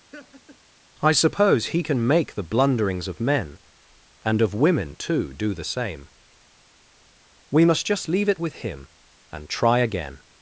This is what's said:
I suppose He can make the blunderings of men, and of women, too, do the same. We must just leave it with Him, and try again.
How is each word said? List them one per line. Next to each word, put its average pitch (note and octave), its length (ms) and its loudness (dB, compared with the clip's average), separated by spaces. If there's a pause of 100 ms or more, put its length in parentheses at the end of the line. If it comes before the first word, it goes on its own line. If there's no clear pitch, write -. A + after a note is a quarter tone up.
(1000)
I D#3 100 4
suppose D#3 560 2
He E3+ 160 -2
can A#2+ 240 0
make D#3+ 260 2
the F2 140 -6
blunderings A2 600 0
of F2 120 -8
men, A2+ 400 -2 (680)
and A2 160 2
of G#2 140 0
women, A#2 420 0
too, A2 340 -4
do G2+ 220 -4
the E2 100 -8
same. F2 440 -8 (1400)
We D#3 120 6
must E3 220 2
just G3+ 220 -4
leave G3 220 0
it F#3+ 100 -2
with E3 140 -4
Him, C#2+ 340 -10 (440)
and D2+ 160 -12
try A#2+ 300 2
again. E2+ 420 -4 (220)